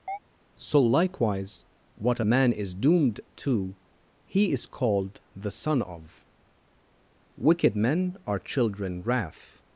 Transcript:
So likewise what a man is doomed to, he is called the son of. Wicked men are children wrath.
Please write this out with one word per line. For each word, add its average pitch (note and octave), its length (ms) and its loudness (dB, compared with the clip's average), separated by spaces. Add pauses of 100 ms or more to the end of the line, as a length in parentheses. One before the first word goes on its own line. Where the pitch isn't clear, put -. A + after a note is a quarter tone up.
(600)
So - 220 2
likewise A#2 840 0 (280)
what A#2+ 240 -2
a A#2 60 0
man A#2+ 320 4
is G2 200 -4
doomed C3+ 460 2 (160)
to, G2 400 -2 (480)
he G3 300 2
is C3 100 -2
called G2+ 560 -2 (160)
the G#2 140 -4
son D3 320 -2
of. E2+ 440 -10 (1120)
Wicked D3 360 2
men D#3+ 520 0
are G2+ 120 0
children G2 640 -2
wrath. G#2 600 -4 (140)